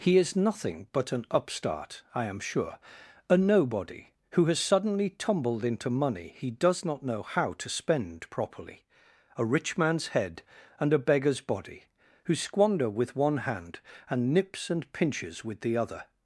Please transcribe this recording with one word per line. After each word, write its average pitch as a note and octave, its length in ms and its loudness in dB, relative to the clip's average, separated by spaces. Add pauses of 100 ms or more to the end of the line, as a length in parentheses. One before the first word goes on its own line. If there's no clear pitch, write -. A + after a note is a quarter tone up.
He F3+ 160 6
is F#3 180 4
nothing A#2 580 0
but C3 180 0
an A#2+ 180 -4
upstart, - 720 -2 (140)
I B2 100 -2
am G2+ 140 -6
sure, G#2 400 -4 (500)
a F3+ 80 6
nobody, D#3+ 720 2 (240)
who F3 140 4
has D#3 140 2
suddenly G3+ 520 0
tumbled B2 520 0
into A#2+ 280 -2
money B2 440 -2
he C3 140 -6
does F3 340 2
not D3+ 200 -4
know A#2 180 -4
how A#2 320 -2
to - 160 -10
spend F#2 640 -2
properly, - 520 -8 (540)
a B2 80 0
rich B2+ 320 0
man's D#3+ 300 2
head F#2 340 -2 (380)
and D3 120 2
a D3+ 60 6
beggar's C#3 420 2
body, - 440 -6 (400)
who F3 100 0
squander G3 560 2
with A2+ 260 -2
one D3 300 2
hand F2 340 -6 (300)
and B2+ 240 2
nips - 380 0
and E3+ 200 -4
pinches B2 540 -2
with G#2+ 140 -8
the A#2 180 0
other. G2 280 -4 (200)